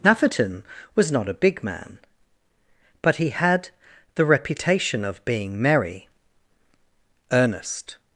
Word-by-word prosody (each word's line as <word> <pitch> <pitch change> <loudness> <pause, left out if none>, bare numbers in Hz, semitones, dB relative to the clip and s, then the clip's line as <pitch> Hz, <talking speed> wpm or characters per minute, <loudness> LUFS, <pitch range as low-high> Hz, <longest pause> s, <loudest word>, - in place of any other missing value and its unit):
Nafferton 125 - +3 0.3
was 210 -7 +3
not 120 -8 -1
a - - -3
big 185 - +1
man; 100 -6 -9 1.0
but - - +3
he 160 -1 0
had 180 +4 +1 0.5
the 160 - +3
reputation 155 - +1
of 100 -3 -8
being 105 -3 -4
merry 125 - +1 1.2
"earnest." 125 -7 0
135 Hz, 110 wpm, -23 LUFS, -, 1.2 s, Nafferton